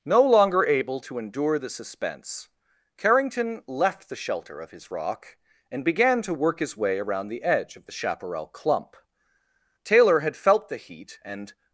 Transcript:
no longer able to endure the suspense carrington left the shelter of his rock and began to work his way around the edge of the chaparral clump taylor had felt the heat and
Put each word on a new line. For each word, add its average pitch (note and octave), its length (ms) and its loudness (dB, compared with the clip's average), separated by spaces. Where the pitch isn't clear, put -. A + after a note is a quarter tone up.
no G#3 180 6
longer G3 420 6
able C3 360 0
to B2 180 -8
endure C#3+ 400 -2
the B2+ 100 -8
suspense - 800 -10
carrington A#3 680 0
left D#3 420 -2
the - 60 -10
shelter D#2+ 440 -6
of D#2+ 120 -12
his E2+ 200 -18
rock F2 460 -8
and B2+ 140 -8
began A3+ 380 0
to F3+ 120 -6
work D#3+ 260 -2
his C#3+ 180 -6
way G2 220 0
around G2+ 280 -4
the A#2+ 160 -10
edge C#3+ 320 -2
of F#2 100 -20
the - 60 -18
chaparral E2+ 560 -6
clump - 480 -4
taylor G#3 360 4
had D3 180 -4
felt G3+ 320 2
the B2+ 80 -8
heat - 460 -20
and G2+ 300 -12